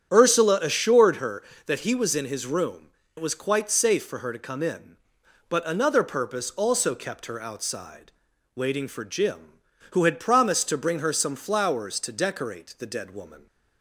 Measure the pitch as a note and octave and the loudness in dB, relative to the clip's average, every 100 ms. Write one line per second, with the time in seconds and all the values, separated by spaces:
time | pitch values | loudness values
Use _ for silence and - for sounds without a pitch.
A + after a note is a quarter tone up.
0 | _ G3+ B3+ - A3 G3 D#3+ - A3 A#3+ | _ 8 8 8 4 4 0 -2 6 8
1 | G#3 D#3 B2+ G2+ - - - D3 G#3 B3+ | 8 4 -6 -8 -14 -18 -6 -4 -2 0
2 | G3+ D3 C3+ C3+ B2 E3 D3 F2 D#2 _ | 0 -2 -4 -8 -4 -2 -2 -6 -20 _
3 | _ - D#3+ - - G#3 G3+ - A#3 G3 | _ -8 -8 -6 0 0 0 0 2 2
4 | - B2+ A#2+ A#2 - C3 D#3+ G#2 F#2 E2+ | -2 -8 -8 -8 -10 -4 -4 -4 -14 -20
5 | _ _ _ _ _ E3+ D#3+ F3 C#4+ B3+ | _ _ _ _ _ -4 -2 0 2 2
6 | - C#3 A#2 B2+ - - G#3+ B3 D#3+ B2+ | 0 -4 -4 -6 -8 -2 0 0 0 -4
7 | C3+ G#2+ - A#2 A2+ G#2 - G2+ E2+ C#2+ | -10 -12 -12 -10 -10 -8 -8 -8 -12 -20
8 | - _ _ _ _ - C3 C#3 C3+ - | -20 _ _ _ _ -4 -2 -2 -6 -10
9 | G#2 - G3+ E2+ D#2+ _ _ _ - F#3 | -8 -2 -2 -2 -20 _ _ _ -4 2
10 | E3+ E3 - B3 A#3 E3 - D3 D3+ E3+ | 2 2 2 4 4 0 -2 -2 -2 -2
11 | D#3 C#3 D3+ C#3 - G#3 G3 B2+ G2+ - | -2 -2 -4 -4 -2 0 0 -2 -4 -8
12 | - A2 F#3 F#3 A#2+ F2+ - - A2+ A#2 | -8 -2 -4 -2 -8 -8 -18 -16 -10 -10
13 | F#2 G2 E2 D2 C#2+ _ _ _ | -10 -14 -16 -20 _ _ _ _